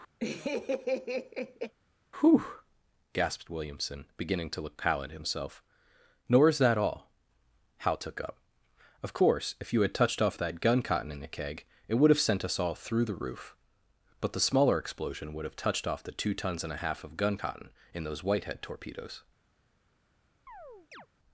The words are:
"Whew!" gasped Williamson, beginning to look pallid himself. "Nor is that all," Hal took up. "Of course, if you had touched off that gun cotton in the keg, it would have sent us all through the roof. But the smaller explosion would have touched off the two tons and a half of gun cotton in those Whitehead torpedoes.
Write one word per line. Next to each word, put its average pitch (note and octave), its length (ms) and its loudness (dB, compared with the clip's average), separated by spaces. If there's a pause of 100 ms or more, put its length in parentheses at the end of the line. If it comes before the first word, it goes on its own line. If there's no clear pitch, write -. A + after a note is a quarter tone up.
(2250)
"Whew!" D#4+ 220 8 (680)
gasped F2 380 -2
Williamson, D2 540 -6 (120)
beginning E2+ 340 -2
to - 100 -6
look - 160 -8
pallid D2+ 340 0
himself. D#2 500 -8 (680)
"Nor C3+ 220 8
is D3 80 2
that A#2+ 180 6
all," G2+ 360 -2 (680)
Hal E2 200 2
took - 220 -8
up. - 200 -8 (640)
"Of G#2+ 100 -8
course, - 460 4
if - 140 -6
you A2+ 80 4
had G2 120 2
touched - 260 2
off G#2 180 2
that F2 220 -4
gun A#2+ 220 4
cotton C#2+ 300 -2
in D2 80 -8
the C#2 80 -10
keg, D2+ 400 -8 (200)
it A2+ 80 0
would D3+ 140 8
have D3 100 8
sent - 240 2
us - 140 -4
all F2 160 0
through A2+ 320 0
the G#2+ 80 -4
roof. - 420 -8 (680)
But - 120 -4
the - 60 -4
smaller C3 400 4
explosion D2+ 540 -8
would D#2 120 -6
have D#2 100 -8
touched - 300 -2
off D#2 160 -4
the - 100 -10
two G#2 220 -2
tons F2+ 300 -4
and D#2 100 -6
a D2 80 -8
half D#2 220 -4
of D#2 140 -14
gun G2+ 200 0
cotton - 360 -8 (220)
in E2 120 -6
those D2+ 180 -6
Whitehead F#2+ 400 -2
torpedoes. - 640 -12 (2000)